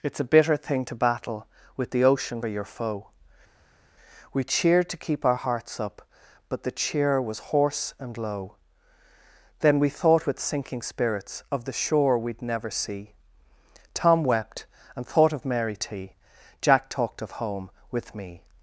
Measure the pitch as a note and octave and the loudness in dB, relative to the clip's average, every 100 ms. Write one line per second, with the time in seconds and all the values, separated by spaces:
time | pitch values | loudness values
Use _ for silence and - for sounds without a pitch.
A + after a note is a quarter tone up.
0 | D3 - B2+ D#3 D3+ D3 - C3+ B2+ B2 | -6 -4 6 6 6 0 0 -2 -2 0
1 | B2 A#2+ - A2 - _ - - B2 B2+ | 0 0 -6 -8 -10 _ -16 -8 -4 4
2 | B2+ C3+ - A#2 A2+ G#2 G2+ - A2+ G#2 | 4 4 -2 -6 -6 -6 -8 -6 -6 -6
3 | - _ _ _ _ _ _ _ _ _ | -12 _ _ _ _ _ _ _ _ _
4 | - - - C#3 B2+ - E3+ F3 F3 - | -20 -20 -6 -6 -2 0 4 2 2 -6
5 | - D3 C3 B2 C3 A#2+ - - G#2+ - | -4 0 2 0 -2 -4 -6 -8 -8 -8
6 | - _ - _ _ B2 C3 - - D3+ | -20 _ -20 _ _ -6 -6 -6 -4 0
7 | C#3+ C3+ A#2+ A2 - D3 C#3+ - - - | 2 0 -2 -8 -2 2 2 0 -10 -10
8 | B2+ A#2 A2 G2+ F#2+ _ _ _ _ _ | -10 -6 -6 -6 -8 _ _ _ _ _
9 | _ _ _ _ _ _ D3+ C#3+ C#3+ - | _ _ _ _ _ _ 4 4 2 2
10 | E3 D#3+ D3 C3 - D3 C3 B2 - - | 4 4 2 -4 -4 -6 -6 -8 -8 -2
11 | A#2+ G#2 - - _ C3+ A#2 - - D3+ | -2 -2 -6 -16 _ -6 -6 -6 0 2
12 | C#3 B2 A#2 A2+ A#2+ A#2 A2 - - G2+ | 4 2 0 -6 -6 -4 -4 -6 -6 -8
13 | G#2 _ _ _ _ _ _ - _ - | -10 _ _ _ _ _ _ -20 _ 0
14 | E3+ E3 C#3+ A2+ - - - _ - - | 4 4 4 0 -2 -16 -20 _ -14 -12
15 | B2 - D#3 D3 C3+ B2 A2+ G#2 - G2+ | 0 4 4 4 -2 -2 -2 -4 -8 -8
16 | F#2+ _ _ _ - _ - C3+ - - | -10 _ _ _ -20 _ 4 4 4 -2
17 | A#2 - G#2+ - A2 G2 F#2 _ - A#2+ | -2 -2 -12 -6 -4 -4 -8 _ -6 -6
18 | - G#2+ F#2 E2+ _ - | -6 -12 -10 -14 _ -20